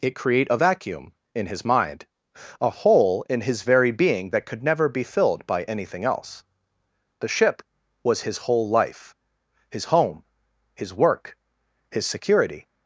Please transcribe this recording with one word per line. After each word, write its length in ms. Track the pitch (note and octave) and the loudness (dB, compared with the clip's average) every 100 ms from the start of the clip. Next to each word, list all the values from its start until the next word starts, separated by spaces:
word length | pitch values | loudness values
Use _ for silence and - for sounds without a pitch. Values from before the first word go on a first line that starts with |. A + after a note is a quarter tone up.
It 140 | C3 | -4
create 320 | - C3 B2 C3+ | -2 2 2 2
a 80 | |
vacuum 580 | A#2+ F3 F3+ - D#2 C2 _ _ | 2 2 0 -6 -10 -14 _ _
in 120 | A#2 F#2+ | -8 -6
his 180 | F#2 | -6
mind, 400 | A2+ B2+ E2+ D2 - _ _ - - - | 0 0 0 -8 -20 _ _ -20 -20 -4
a 80 | A#2+ | -4
hole 560 | - G#3 G3 G2 F#2+ - | 2 4 6 4 0 -2
in 120 | B2 | -4
his 220 | A2 A2 | -2 -4
very 280 | B2 B2+ B2 | 2 4 4
being 380 | A2+ F3 G#2 F#2+ | 2 0 0 -2
that 160 | A2 | -4
could 180 | - A2+ | -4 -6
never 260 | C#3 D#3 D3+ | -2 0 0
be 140 | C3 | -2
filled 420 | A#2+ - D3+ E2 - | -4 0 0 0 -4
by 160 | F2+ | -4
anything 420 | F2 G#2+ F#2 F2+ | -4 -8 -8 -6
else. 380 | A#2+ - - - _ _ _ _ _ _ _ _ | -4 -4 -8 -20 _ _ _ _ _ _ _ _
The 100 | A#2 | -8
ship 340 | - A3 - _ _ _ _ | 0 0 0 _ _ _ _
was 180 | A#2+ A2 | -2 -2
his 160 | A2+ G#2 | -4 -8
whole 300 | - A#2+ G#2+ | -2 -2 2
life 460 | A2+ D2+ - - _ _ _ _ _ _ | 0 0 -6 -20 _ _ _ _ _ _
his 140 | G#2+ | -12
home, 380 | - E3+ A#2 D#2 _ _ _ _ _ | 0 2 2 -4 _ _ _ _ _
his 180 | - G2 | -12 -12
work, 440 | F#2 D#3+ - - - _ _ _ _ _ | 2 2 2 -6 -20 _ _ _ _ _
his 160 | A2+ - | -6 -6
security. 600 | - - G3+ G2 D2+ _ _ | -6 2 2 2 -4 _ _